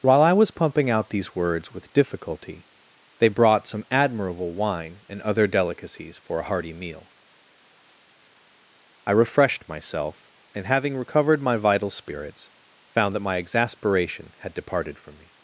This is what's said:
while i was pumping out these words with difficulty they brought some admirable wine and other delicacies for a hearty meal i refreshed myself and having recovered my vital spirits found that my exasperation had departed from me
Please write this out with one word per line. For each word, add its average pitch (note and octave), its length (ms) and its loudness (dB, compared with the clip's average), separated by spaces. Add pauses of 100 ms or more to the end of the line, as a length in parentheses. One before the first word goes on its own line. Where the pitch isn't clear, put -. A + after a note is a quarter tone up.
while C3 220 6
i E3+ 100 6
was G#3 160 4
pumping C#3+ 400 0
out A2 220 0
these G2 260 -4
words E2+ 380 -2
with - 180 -14
difficulty - 720 -2 (520)
they A2+ 100 4
brought A2 380 4
some G#2+ 240 -8
admirable G2 640 -2
wine F2+ 560 -6
and G2+ 100 -10
other G#2+ 260 2
delicacies F2 720 -4
for - 240 -6
a D#2 40 -8
hearty E2 280 -6
meal E2 400 -14 (2000)
i G#2 40 2
refreshed A#2 560 4
myself D#2 640 -8 (220)
and G2 140 -8
having C3+ 280 0
recovered D3 460 0
my B2 140 0
vital G2+ 340 2
spirits - 640 -14 (340)
found G2+ 300 0
that G2 120 -4
my F#2 100 -2
exasperation F#2 1000 -2
had - 160 -12
departed D#2+ 460 -8
from D2+ 180 -20
me - 260 -20